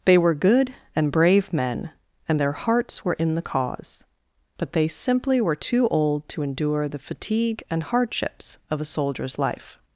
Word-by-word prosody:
They 185 -1 +9
were 170 -1 +5
good 240 - +4 0.2
and 150 -2 +2
brave 185 +5 +4
men, 130 +2 -2 0.4
and 155 -2 +2
their 140 0 +1
hearts 230 +10 +1
were 175 - +2
in 160 0 0
the 165 - -1
cause, 130 -6 -4 0.5
but - - -5
they 155 -1 +3
simply 250 - +1
were 165 -8 +1
too 240 +9 +2
old 150 -1 +1
to - - -5
endure 150 +1 -1
the 145 0 -8
fatigue 225 - -3
and 165 0 -1
hardships 245 +4 -2
of 155 -1 -2
a - - -3
soldier's 140 -3 -2
life. - - -3
160 Hz, 175 wpm, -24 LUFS, 150-220 Hz, 0.5 s, They